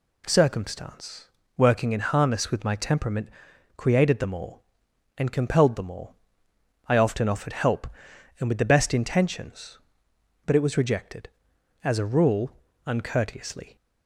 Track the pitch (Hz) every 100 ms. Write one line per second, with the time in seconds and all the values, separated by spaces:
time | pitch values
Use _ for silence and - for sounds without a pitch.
0 | _ _ - - 147 120 101 - - -
1 | - - - _ _ - 127 117 120 110
2 | 104 147 143 113 - 113 110 104 - 147
3 | 120 107 107 - - _ _ - 131 120
4 | 147 120 98 90 - - _ _ _ _
5 | _ - 131 - 123 165 143 110 92 90
6 | - _ _ _ _ _ _ _ - 120
7 | 113 - 110 101 - - 135 - - -
8 | - - - _ 123 107 110 143 - 127
9 | 113 185 180 - - - - - _ _
10 | _ _ _ _ - 147 147 143 123 101
11 | - - - _ _ _ _ _ 143 110
12 | 104 135 160 101 123 - _ _ - 117
13 | - 131 107 - - - - _ _ _